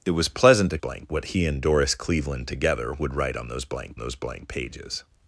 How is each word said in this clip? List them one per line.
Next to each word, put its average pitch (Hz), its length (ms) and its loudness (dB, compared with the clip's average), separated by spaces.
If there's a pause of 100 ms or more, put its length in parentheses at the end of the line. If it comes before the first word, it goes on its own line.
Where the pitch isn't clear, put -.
It 92 80 0
was 82 180 0
pleasant 107 420 8
to 71 80 -4
blank - 320 -8
what 76 180 -2
he 90 200 0
and 71 160 0
Doris 76 320 4
Cleveland 69 540 -2
together 67 460 -2
would 69 200 -4
write 65 220 -2
on 60 120 -8
those 64 160 -6
blank - 340 -10
those 58 160 -8
blank - 340 -10
pages. - 560 -10 (240)